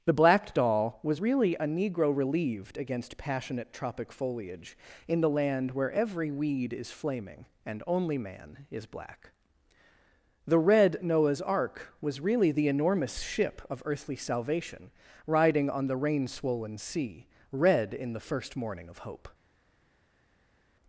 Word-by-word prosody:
The 165 - +5
black 170 +7 +6
doll 110 -1 +2
was 155 +2 -1
really 220 -5 +2
a 155 - -3
negro 165 -2 +1
relieved 135 - -2
against 130 -4 -6
passionate 130 -4 -5
tropic 120 -2 -7
foliage 115 -10 -7 0.3
in 165 0 +2
the 160 - +5
land 140 -3 0
where 135 -1 -1
every 185 -8 -1
weed 140 -4 -2
is 120 - -8
flaming 125 - -7 0.2
and 105 -1 -8
only 175 -4 0
man 115 +5 -11
is 110 0 -9
black. - - -15 1.2
The 165 +2 +6
red 195 0 +7
Noah's 155 -4 +3
ark 195 0 -3
was 145 -3 -4
really 200 -3 +3
the 150 0 +2
enormous 150 0 +1
ship - - -2
of 130 -2 -8
earthly 145 -2 -5
salvation 135 +8 -4 0.4
riding 155 -2 +4
on 135 -1 -2
the 130 - -1
rain 145 -2 0
swollen 115 -6 -5
sea, - - -6 0.2
red 135 - +4
in 125 -3 -6
the 110 - -7
first 140 -5 -6
morning 100 -10 -7
of 85 - -18
hope. - - -13
140 Hz, 145 wpm, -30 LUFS, 125-160 Hz, 1.2 s, red